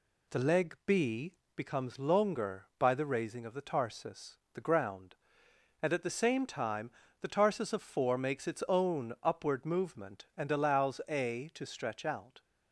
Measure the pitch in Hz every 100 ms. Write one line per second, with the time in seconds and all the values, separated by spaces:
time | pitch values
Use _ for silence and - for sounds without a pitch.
0 | _ _ _ 123 131 180 170 - - 196
1 | 131 110 160 _ _ - 135 139 127 135
2 | 139 185 214 139 101 95 - _ 127 127
3 | 151 120 113 120 113 131 - 156 117 -
4 | 107 98 - - _ - - 160 117 95
5 | 92 - _ _ _ _ _ _ 156 170
6 | 175 - 233 262 262 - 113 107 117 -
7 | _ _ 151 - 208 - 214 208 - -
8 | 127 127 131 135 - 151 - 185 185 160
9 | 113 - 160 - 151 135 156 175 180 -
10 | 98 101 - - 143 147 147 139 139 -
11 | - 147 123 117 156 - 139 - 120 107
12 | 156 123 110 - _ _ _